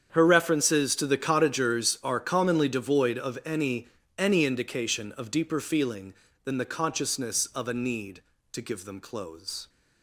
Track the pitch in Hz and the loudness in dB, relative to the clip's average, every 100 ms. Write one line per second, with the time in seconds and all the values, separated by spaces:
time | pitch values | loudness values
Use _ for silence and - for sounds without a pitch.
0 | _ 160 165 170 170 156 - 156 135 - | _ 4 8 8 6 2 4 2 2 -2
1 | 143 135 - 156 156 127 123 117 110 - | 0 0 2 4 4 2 0 2 0 -2
2 | 135 123 - 180 185 160 143 131 120 143 | -4 -4 0 0 2 2 2 0 0 2
3 | 123 117 131 127 160 156 143 120 - _ | 2 0 -6 -8 -6 -2 -2 -4 -8 _
4 | _ - 196 190 143 123 120 131 113 - | _ -2 2 4 2 0 -4 -4 -4 -4
5 | 104 123 113 151 160 117 - 156 131 104 | -6 -12 -4 -4 -2 -6 -2 -2 -2 -4
6 | 95 - _ _ - 135 120 - 160 - | -14 -20 _ _ -6 -4 -4 -2 -4 -2
7 | 139 - 120 - - 131 123 120 127 117 | -4 -4 -4 -4 -4 -6 -6 -4 -4 -4
8 | 98 90 _ _ _ - 117 104 95 98 | -8 -16 _ _ _ -12 -8 -8 -8 -14
9 | - 113 87 82 - - - _ _ _ | -10 -10 -10 -12 -12 -12 -14 _ _ _